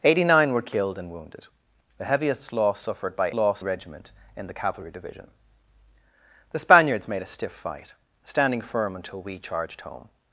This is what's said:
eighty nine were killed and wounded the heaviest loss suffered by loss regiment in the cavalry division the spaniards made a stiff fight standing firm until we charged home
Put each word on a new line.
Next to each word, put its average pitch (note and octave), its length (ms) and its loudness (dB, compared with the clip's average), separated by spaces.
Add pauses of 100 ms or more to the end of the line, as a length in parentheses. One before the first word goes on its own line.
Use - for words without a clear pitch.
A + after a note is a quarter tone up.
eighty D#3+ 200 6
nine D#3 280 6
were A#2+ 120 2
killed G2 340 -2
and F2+ 140 -10
wounded E2 340 -14 (540)
the G#2 60 -6
heaviest C#3 460 -2
loss G#2+ 280 2
suffered G2 360 -6
by F#2 160 0
loss G#2 280 2
regiment F2+ 540 -8 (240)
in G2+ 100 -10
the F2+ 60 -12
cavalry F#2 380 -6
division - 380 -14 (1200)
the D#3+ 60 -4
spaniards D3+ 500 6
made G2 140 -4
a F#2 40 -10
stiff - 260 -8
fight D2 420 -12 (280)
standing C3 380 0
firm G#2 360 -4
until F#2 260 -12
we F#2+ 160 -10
charged E2 420 -6
home B1+ 300 -14 (240)